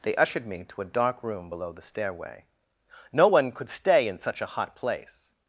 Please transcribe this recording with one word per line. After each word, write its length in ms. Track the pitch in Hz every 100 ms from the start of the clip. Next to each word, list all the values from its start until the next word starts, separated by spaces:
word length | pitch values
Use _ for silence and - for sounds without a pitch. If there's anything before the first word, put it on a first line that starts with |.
They 120 | 107
ushered 320 | - 156 160 113
me 160 | 90
to 180 | 92 -
a 40 |
dark 360 | 95 120 120 -
room 300 | 117 101 87
below 240 | 85 87
the 100 | 82
stairway. 640 | - - 101 87 80 - _ _ _ _ _ - -
No 140 | 139
one 260 | 190 175 131
could 200 | - 135
stay 360 | - 190 165 113
in 120 | 90
such 240 | - -
a 100 | 98
hot 240 | - 101
place! 580 | - 127 92 - - - _